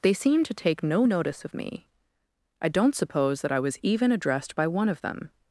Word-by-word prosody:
They 195 0 +5
seemed 285 +11 +3
to 240 - -6
take 170 -7 -1
no 165 +10 +2
notice 185 - 0
of - - -11
me; - - -9 0.7
I 160 - +1
don't 250 - +3
suppose 140 -2 0
that 145 - -3
I 135 - +1
was 135 0 -2
even 240 +4 +3
addressed 135 - -1
by 155 0 +1
one 200 +6 0
of 165 -10 -4
them. - - -8
170 Hz, 220 wpm, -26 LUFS, 145-225 Hz, 0.7 s, They